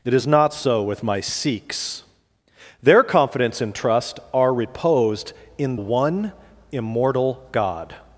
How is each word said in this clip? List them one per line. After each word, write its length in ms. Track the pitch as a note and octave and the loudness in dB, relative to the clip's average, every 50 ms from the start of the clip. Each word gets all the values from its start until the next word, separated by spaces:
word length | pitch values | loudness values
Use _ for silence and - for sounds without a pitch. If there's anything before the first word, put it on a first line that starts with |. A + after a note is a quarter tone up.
| _ | _
It 100 | B2+ B2 | 2 0
is 120 | C3 - | 2 2
not 280 | C#3+ D3+ D3+ D3+ D3 - | 4 4 4 4 2 0
so 280 | - - C#3 A#2+ A2 | -2 0 0 0 2
with 220 | G2+ G2+ G2+ - - | 0 -2 -4 -4 -2
my 160 | A2 G2+ G2 | -2 -2 -2
Sikhs. 840 | F#2+ - - - - D3+ A#2+ G2 - - - - - - - - - _ _ _ _ _ _ _ _ _ _ _ - - - _ | -4 -6 -8 -4 -4 -4 -4 -4 -8 -10 -10 -8 -8 -10 -10 -14 -16 _ _ _ _ _ _ _ _ _ _ _ -20 -20 -20 _
Their 220 | - C3 F3 A3+ B3 | 6 6 6 6 6
confidence 580 | - - E3+ C#3 - - C3 B2+ A2+ - - | 4 4 2 2 2 0 -2 -2 -2 0 -4
and 140 | B2 G#2+ G2 | -6 -6 -6
trust 440 | - - B2 A2 A#2+ A#2+ - - - - - - | -4 -2 0 0 0 -2 -4 -14 -16 -14 -4 0
are 200 | C3 B2+ C3 C3 | 2 2 2 2
reposed 800 | A#2+ A2+ - - - - E3+ D#3+ C3 A#2 A2 G#2+ G2+ - - - - - - - | 0 -2 -4 -6 -4 0 2 2 4 2 0 0 -4 -8 -14 -16 -20 -20 -20 -8
in 200 | - C#3+ C3 B2+ | -6 -4 -4 -4
one 580 | A2+ G2+ G2 A#2+ B2 C3+ D3+ F3 G3 G#3+ G#3 - - - - - - - _ | -6 -4 -2 0 0 0 0 0 -2 -6 -8 -10 -14 -20 -20 -20 -20 -18 _
immortal 720 | - C3 A2+ A2+ A2+ A#2 B2 C3 C3 B2+ C3 C3 B2 C3 - - | -8 -6 -6 -4 -2 0 0 0 0 0 0 0 -2 -6 -14 -4
God. 440 | - A#2+ G#2 F#2+ E2+ E2 E2 D#2 - - - - - | -2 -2 -2 -2 -4 -8 -12 -14 -16 -20 -20 -20 -20